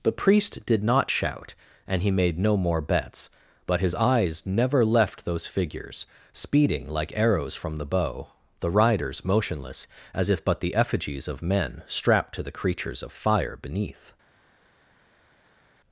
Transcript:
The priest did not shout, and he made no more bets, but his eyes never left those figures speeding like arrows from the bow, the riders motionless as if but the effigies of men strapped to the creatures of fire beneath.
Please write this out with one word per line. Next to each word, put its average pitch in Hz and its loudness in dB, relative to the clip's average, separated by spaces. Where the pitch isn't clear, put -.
The 113 2
priest - 2
did 107 2
not 120 2
shout, - -4
and 92 0
he 101 2
made 90 2
no 104 2
more 85 0
bets, - -2
but 87 2
his 90 0
eyes 113 2
never 120 2
left 110 2
those 85 -2
figures - -4
speeding 95 2
like 76 -4
arrows 95 2
from 78 -6
the 76 -4
bow, 73 -2
the 85 -2
riders 98 2
motionless 80 -2
as 92 0
if 98 0
but 90 0
the 87 -2
effigies 85 -2
of 71 -6
men 85 -2
strapped - 2
to - -8
the 73 -8
creatures - -4
of 62 -10
fire 82 0
beneath. 82 -8